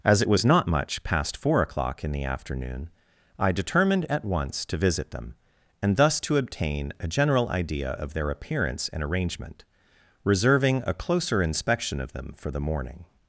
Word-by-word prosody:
As 105 -2 +6
it - - +2
was 105 -3 +4
not - - +6
much - - -1
past - - -1
four - - +3
o'clock 60 +1 -4
in 75 - -3
the 70 -1 -4
afternoon, 65 +1 -7 0.5
I 95 -1 +3
determined 185 - +2
at 150 -5 -1
once 85 -9 -2
to - - -4
visit 95 -4 0
them, 60 0 -11 0.5
and 100 -1 +2
thus 150 +1 +6
to 150 - +1
obtain 75 - -3
a - - -6
general 130 - +3
idea 75 -7 -3
of 75 +1 -7
their 75 -2 -2
appearance 70 - -3
and 80 - -6
arrangement, 90 +3 -4 0.6
reserving 130 +6 +4
a - - 0
closer 170 - 0
inspection 80 - 0
of 65 - -8
them - - -10
for 75 - -7
the 70 - -5
morning. 75 +2 -5
85 Hz, 175 wpm, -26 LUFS, 70-120 Hz, 0.6 s, As